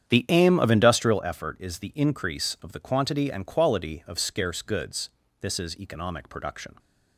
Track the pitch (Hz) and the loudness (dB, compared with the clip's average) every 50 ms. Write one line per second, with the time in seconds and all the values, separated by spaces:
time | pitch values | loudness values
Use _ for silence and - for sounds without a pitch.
0 | _ _ 123 120 117 - 170 170 180 180 180 160 135 110 117 104 113 120 117 - | _ _ 2 2 4 4 4 6 6 6 6 4 4 4 6 8 8 8 6 6
1 | - 117 107 95 - 85 82 - 80 78 69 _ 87 92 87 - - 98 - 151 | 2 2 2 2 -2 -6 -6 -6 -8 -10 -10 _ -10 -10 -10 -10 -12 -10 -2 0
2 | 143 151 139 - - 90 73 71 - - - _ - 82 - - - - 131 135 | 0 0 0 -2 -6 -8 -6 -4 -6 -6 -6 _ -14 -16 -16 -16 -6 -4 -2 -2
3 | 139 - 151 143 143 139 - 98 92 - - 160 165 160 113 92 82 78 78 76 | -2 -2 -2 -2 -2 -4 -4 -8 -10 -4 0 2 2 2 2 0 -2 -6 -10 -12
4 | _ - 98 - - - _ - 92 90 85 - - - 107 90 67 - - - | _ -12 -8 -6 -6 -4 _ -4 -4 -4 -4 -8 -6 -4 -4 -4 -4 -6 -8 -10
5 | - - _ _ _ _ _ _ - 98 - - 87 82 82 - 101 - 71 76 | -10 -10 _ _ _ _ _ _ -8 -6 -6 -6 -6 -8 -10 -12 -14 -14 -12 -10
6 | 85 92 87 76 - - - - - 73 - - - - - _ _ _ _ _ | -8 -8 -8 -10 -14 -14 -14 -10 -10 -10 -10 -10 -18 -18 -20 _ _ _ _ _
7 | _ _ _ | _ _ _